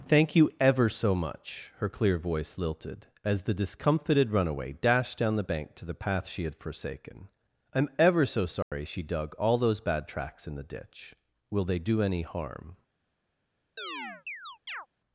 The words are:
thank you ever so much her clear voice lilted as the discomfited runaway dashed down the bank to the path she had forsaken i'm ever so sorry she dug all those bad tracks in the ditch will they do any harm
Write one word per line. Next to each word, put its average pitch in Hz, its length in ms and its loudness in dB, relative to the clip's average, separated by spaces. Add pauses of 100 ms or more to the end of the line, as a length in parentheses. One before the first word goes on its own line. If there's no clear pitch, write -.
thank 156 300 4
you 156 240 8
ever 127 300 6
so 104 240 2
much - 640 -4
her 104 100 -2
clear 95 300 2
voice 80 400 -2
lilted 80 480 -6 (180)
as 101 200 0
the 110 100 0
discomfited 139 760 2
runaway 73 420 0
dashed 120 460 0
down 110 160 2
the 104 80 0
bank 82 340 -4
to - 80 -16
the 82 100 -8
path 95 320 -2
she 87 200 -6
had 76 100 -4
forsaken - 720 -10 (460)
i'm 139 160 0 (100)
ever 170 260 6
so 101 200 0
sorry 73 400 -6
she - 160 -8
dug 78 340 -4
all 117 220 2
those 113 240 0
bad 78 260 -2
tracks - 400 -10
in 76 80 -8
the 69 80 -10
ditch - 520 -16 (340)
will 101 160 0
they 90 140 0
do 110 220 0
any 95 200 0
harm 82 560 -10 (2250)